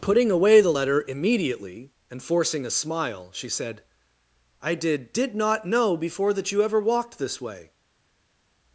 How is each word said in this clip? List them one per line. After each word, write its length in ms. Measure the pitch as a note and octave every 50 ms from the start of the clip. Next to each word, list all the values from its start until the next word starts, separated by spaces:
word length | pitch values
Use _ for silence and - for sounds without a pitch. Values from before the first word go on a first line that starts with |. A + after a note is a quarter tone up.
Putting 300 | - F#3+ G3+ A#3+ B3 A3
away 300 | F#3+ E3+ F#3 G#3 A3 G#3+
the 120 | G3+ F3+
letter 340 | D3+ C#3+ C#3 C3+ C#3 D3 C#3+ -
immediately, 800 | C3+ C#3 D#3 G#3 B3 G#3+ E3+ C3 A#2+ A2 G2+ F#2 F2+ A2 C3 C#3 _ _ _ _
and 140 | B2 B2
forcing 420 | - - E3+ F3 D#3+ - - D3 C3
a 60 | A#2
smile, 600 | - - - D#3 E3 E3 D#3 B2+ G#2 F#2 F2+ F2+
she 160 | - - - A#2+
said, 340 | - - C3 A#2 A2+ - _ _ _ _ _ _ _ _ _ _ _ _ _ _ _ _
"I 140 | - D#3 F3
did 360 | D3 D3+ E3 D3+ C#3+ B2 -
did 240 | - A3 C4 B3+ G3+
not 320 | G#3+ G#3+ G#3+ A3 A3 -
know 300 | F3 A3 A#3+ A#3+ G#3 F3
before 380 | D#3 D#3+ E3+ - - G3 G3+ G3+
that 180 | G3 - -
you 100 | G3 G3+
ever 180 | G#3 G#3+ G#3+ G#3+
walked 380 | G3+ A3 A#3+ A#3+ A#3 A#3 - -
this 220 | C#3 B2 - -
way." 300 | B2+ A2+ G2+ F#2 E2 - _ _ _ _ _ _ _ _ _ _ _ _ _ _ _ _ _ _ _ _